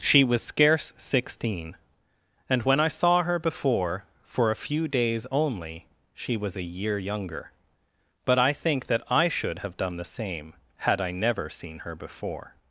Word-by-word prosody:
She 140 -1 +8
was 120 -2 +2
scarce 150 +1 +4
sixteen, 110 - -2 0.7
and 130 -3 +2
when 135 +3 +4
I 155 - +5
saw 175 +2 +4
her 175 0 0
before, 110 - -1 0.2
for 120 -3 +1
a 110 - +1
few 155 +7 -2
days 120 -4 0
only, 90 - -2 0.3
she 120 - -3
was 105 -3 -4
a 90 - -3
year 95 +5 -3
younger; 100 -4 -6 0.7
but 125 0 +5
I 125 +2 +6
think 145 -3 -1
that 115 - +1
I 165 +8 +5
should 90 - -2
have 100 -3 -8
done 90 -2 -3
the 85 - -6
same 85 - -5 0.2
had 100 - +2
I 95 -2 -2
never 100 -3 -1
seen 80 -1 -8
her - - -8
before. - - -9
115 Hz, 170 wpm, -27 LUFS, 90-140 Hz, 0.7 s, She